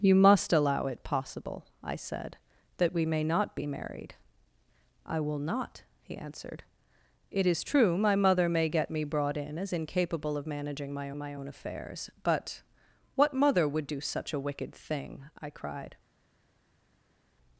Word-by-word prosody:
"You 190 -1 +9
must 195 -1 +8
allow 145 -4 +4
it 130 -3 -6
possible," 135 -2 -4 0.2
I - - -4
said, - - -7 0.4
"that 175 -1 +3
we 165 -2 +2
may 160 -1 +1
not 170 +7 +1
be - - -4
married!" 140 -1 -7 0.9
"I 160 - -2
will 150 -1 -1
not," 185 - -4 0.2
he - - -10
answered. - - -10 0.7
"It 195 -1 +1
is 175 -2 +3
true 220 - +4
my 210 -1 +5
mother 190 -3 +5
may 165 -1 +3
get 155 -1 +1
me 155 -1 -1
brought 145 -1 0
in 150 +2 -5
as 195 +1 -4
incapable 165 -3 -1
of 145 +1 -6
managing 145 -1 -5
my 140 0 -5
my 145 0 -7
own 140 -1 -8
affairs; 140 - -8
but" - - 0 0.5
"What 285 +1 +5
mother 265 - +5
would 150 0 -2
do 145 -1 -4
such 145 - -3
a 145 - -1
wicked 145 0 -5
thing!" 140 -2 -7 0.2
I 150 - -7
cried. 75 - -9
155 Hz, 160 wpm, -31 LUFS, 145-180 Hz, 0.9 s, You